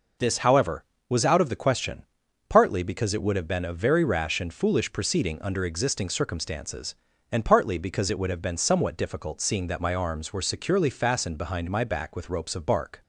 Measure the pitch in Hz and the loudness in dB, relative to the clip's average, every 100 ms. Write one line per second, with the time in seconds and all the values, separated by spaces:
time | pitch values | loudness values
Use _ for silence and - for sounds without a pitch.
0 | _ _ 120 - 127 139 95 71 _ _ | _ _ -2 2 6 6 6 -4 _ _
1 | _ 123 135 175 151 104 135 127 - 65 | _ 2 4 4 4 2 2 2 -4 -10
2 | - _ _ _ _ 214 233 92 87 92 | -18 _ _ _ _ 6 6 0 -2 -2
3 | 104 101 104 98 82 92 87 85 117 165 | 0 0 0 0 0 -2 -2 -2 2 4
4 | 156 85 80 - 87 - 208 151 - - | 4 2 0 -4 -4 0 2 2 0 -4
5 | 98 180 90 78 98 95 90 82 135 - | -2 0 -2 -4 -4 -2 -4 -2 -4 -2
6 | 90 - 147 85 - 76 67 62 62 - | -4 -2 -4 -4 -6 -8 -8 -10 -10 -14
7 | _ _ _ 117 113 226 - 87 92 - | _ _ _ -4 4 4 4 -2 -2 -2
8 | 98 92 92 87 90 82 - 180 104 80 | 0 0 -2 -2 -4 -2 0 2 2 -2
9 | 92 85 80 73 - 95 90 90 87 92 | -4 -4 -8 -6 -4 -2 -4 -4 -2 -2
10 | 87 80 78 98 - - - 190 147 - | -2 -4 -6 -4 -4 -4 0 2 0 0
11 | 120 123 - 80 85 90 85 101 120 78 | -2 0 -4 -6 -4 -4 -2 -2 -2 -4
12 | 76 - - 87 80 92 78 85 - - | -4 -10 -6 -6 -4 -6 0 0 -2 -14